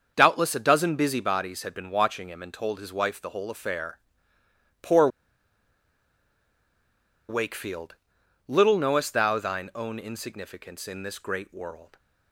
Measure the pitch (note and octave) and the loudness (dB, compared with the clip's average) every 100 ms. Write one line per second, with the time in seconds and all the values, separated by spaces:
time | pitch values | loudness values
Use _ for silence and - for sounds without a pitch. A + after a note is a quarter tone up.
0 | _ - D3 D#3+ B2+ B2+ A2+ D3+ E3+ C#3+ | _ 6 6 6 -2 2 4 4 4 0
1 | C#3+ C3 G2+ F#2+ F#2+ F#2 G2 F#2+ F#2 G2 | 0 0 0 -2 -2 -8 -10 -10 -4 2
2 | G#2+ - F#2 E2+ F2+ - A2 G2 G2+ F#2+ | 2 2 -12 -12 -14 -6 -4 -4 -6 -2
3 | G2+ G2+ F2+ G2+ G2+ A2 G#2+ F2 D#2+ - | -2 -2 -10 -8 -8 -8 -6 -6 -6 -12
4 | _ _ _ _ _ _ _ _ - E3+ | _ _ _ _ _ _ _ _ 4 6
5 | C#3+ - _ _ _ _ _ _ _ _ | 6 2 _ _ _ _ _ _ _ _
6 | _ _ _ _ _ _ _ _ _ _ | _ _ _ _ _ _ _ _ _ _
7 | _ _ - A#2 A2+ - G#2+ F2 E2+ - | _ _ -6 -4 -4 -6 -8 -8 -10 -18
8 | _ _ _ _ - C#3+ G3+ G3+ C3+ D3 | _ _ _ _ -2 4 6 4 4 2
9 | D3 A#2+ G#2+ G#2+ G2+ F#2+ F#2 A#2 A2+ A2 | 0 0 2 2 -2 -4 -8 -8 -6 -6
10 | G#2 A2+ A#2+ G#2 F2+ F#2 - F2 - F#2+ | -8 -10 -10 -10 -14 -14 -16 -14 -10 -10
11 | G2 - - F#2+ G2+ F#2 F2 D#2+ E2 _ | -10 -10 -4 -4 -6 -10 -12 -12 -20 _
12 | _ _ _ | _ _ _